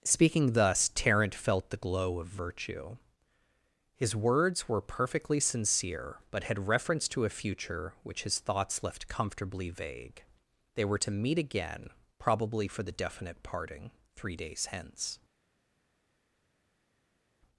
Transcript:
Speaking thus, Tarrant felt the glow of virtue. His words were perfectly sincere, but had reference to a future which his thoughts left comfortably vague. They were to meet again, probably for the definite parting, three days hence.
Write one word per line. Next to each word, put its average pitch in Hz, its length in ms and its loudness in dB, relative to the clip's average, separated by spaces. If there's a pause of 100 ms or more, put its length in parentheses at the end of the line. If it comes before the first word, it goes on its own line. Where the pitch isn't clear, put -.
Speaking 156 500 6
thus, 101 360 6
Tarrant 107 460 4
felt - 340 0
the 104 80 -4
glow 92 420 0
of 85 80 -8
virtue. 87 720 -8 (960)
His 110 200 0
words 135 520 2
were 107 140 2
perfectly - 580 0
sincere, 87 840 0 (100)
but 101 140 -2
had 101 220 -2
reference 127 420 2
to 120 160 2
a 101 40 2
future 85 720 -4
which - 220 -8
his - 160 -2
thoughts 98 420 -2
left - 260 -6
comfortably 98 600 -4
vague. 67 540 -10 (500)
They 113 120 2
were 101 120 2
to - 160 0
meet 113 260 0
again, 101 520 -4 (280)
probably 110 520 0
for - 140 -6
the 101 100 -6
definite 87 500 -6
parting, 82 480 -8 (240)
three 92 220 -6
days 80 300 -8
hence. - 520 -10 (2500)